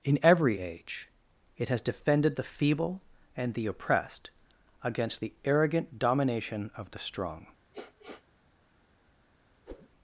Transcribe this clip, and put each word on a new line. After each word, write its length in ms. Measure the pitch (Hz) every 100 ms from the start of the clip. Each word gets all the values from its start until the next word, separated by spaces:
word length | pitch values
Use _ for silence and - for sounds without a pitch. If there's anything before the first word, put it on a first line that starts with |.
In 140 | - 143
every 360 | 165 175 143 98
age 520 | 90 85 - - - _ _ _ _ -
it 100 | 120
has 140 | 123
defended 560 | - - - 147 151 139
the 120 | -
feeble 520 | - 147 151 165 185 - - _ -
and 180 | 123
the 120 | 117 107
oppressed 640 | - - 117 - - - _ _ _ _ _
against 420 | 127 117 117 -
the 120 | 110 _
arrogant 560 | 139 147 156 165 - 110
domination 720 | 120 135 135 117 - 107 101 -
of 140 | 98
the 80 | -
strong. 480 | - - 90 80 - _ _ - - _ - - _ _ _ _ _ _ _ _ _ _ _ _ _ _ - - - _